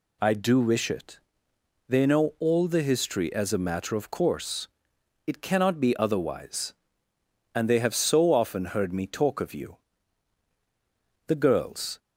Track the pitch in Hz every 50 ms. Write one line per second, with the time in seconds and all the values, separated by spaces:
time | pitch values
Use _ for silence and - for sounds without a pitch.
0 | _ _ _ _ 104 107 110 104 98 113 123 131 120 113 113 117 - - 76 64
1 | - - - _ _ _ _ _ _ _ _ _ _ _ _ _ _ - 123 131
2 | 135 139 147 151 156 151 - _ 165 160 165 170 180 175 165 170 147 139 131 120
3 | - - - 101 87 76 - 107 104 95 110 95 90 87 85 87 - - 113 107
4 | 101 - - - 175 160 90 78 - - - - - _ _ _ _ _ _ _
5 | _ _ _ _ _ - 151 - - - 190 185 185 190 180 151 135 123 117 -
6 | 110 104 107 98 85 78 69 65 - - - - - - _ _ _ _ _ _
7 | _ _ _ _ _ _ _ _ _ _ _ 117 113 110 120 113 120 117 - -
8 | - - - 156 170 175 151 120 113 - - 98 92 90 - 110 98 90 90 95
9 | 95 - - - 147 139 120 - 95 - - 73 62 - - _ _ _ _ _
10 | _ _ _ _ _ _ _ _ _ _ _ _ _ _ _ _ _ _ _ _
11 | _ _ _ _ _ - 160 143 143 139 117 90 69 - - - - - - _
12 | _ _ _